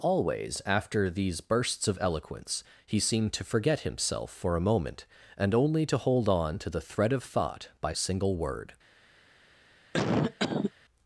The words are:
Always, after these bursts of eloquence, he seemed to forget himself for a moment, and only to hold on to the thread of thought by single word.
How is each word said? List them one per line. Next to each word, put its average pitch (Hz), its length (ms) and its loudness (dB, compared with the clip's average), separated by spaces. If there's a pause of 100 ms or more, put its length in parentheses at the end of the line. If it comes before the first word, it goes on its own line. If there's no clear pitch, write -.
Always, 76 640 0
after 98 460 0
these 87 300 -2
bursts - 460 -2
of 98 140 -2
eloquence, - 640 -4 (240)
he 107 120 0
seemed 110 340 0
to - 100 -6
forget 123 380 0
himself 58 500 -4
for 87 240 -2
a 85 60 2
moment, 90 440 0 (320)
and 98 160 2
only 151 320 4
to 143 120 0
hold 127 300 4
on 82 320 4
to 98 120 -6
the 85 100 -2
thread 107 320 0
of 131 100 -2
thought - 460 -4 (120)
by 78 140 -4
single 95 400 0
word. 71 380 -4 (2250)